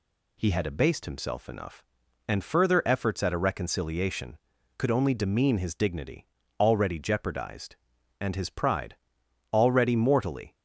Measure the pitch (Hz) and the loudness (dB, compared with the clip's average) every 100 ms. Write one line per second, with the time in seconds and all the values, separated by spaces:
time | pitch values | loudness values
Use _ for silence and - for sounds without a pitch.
0 | _ _ _ _ 110 90 76 73 151 160 | _ _ _ _ 0 0 -2 0 0 0
1 | - 67 - 62 - 57 50 - _ _ | -6 -8 -6 -8 -10 -12 -12 -16 _ _
2 | _ _ - 104 - 165 185 180 - 127 | _ _ -2 -2 0 2 4 4 4 2
3 | 117 - 95 85 95 - 90 - 80 82 | 0 0 -2 2 0 0 -4 -2 -2 -2
4 | 95 - 62 - _ _ _ - 123 117 | -2 -4 -10 -14 _ _ _ -6 0 2
5 | 139 120 98 107 139 107 90 - 104 85 | 2 0 0 2 2 2 -2 0 -2 -2
6 | 73 - _ _ _ _ 104 110 98 82 | -10 -14 _ _ _ _ 2 4 2 -2
7 | 76 104 95 69 52 57 - - _ _ | -2 -2 -2 -6 -8 -12 -18 -20 _ _
8 | _ _ 98 92 90 - 139 87 57 - | _ _ -4 -2 -6 -2 -2 -2 -6 -16
9 | _ _ _ _ _ 107 123 127 120 120 | _ _ _ _ _ 4 4 4 4 2
10 | 117 139 92 65 50 _ | 4 2 0 -8 -12 _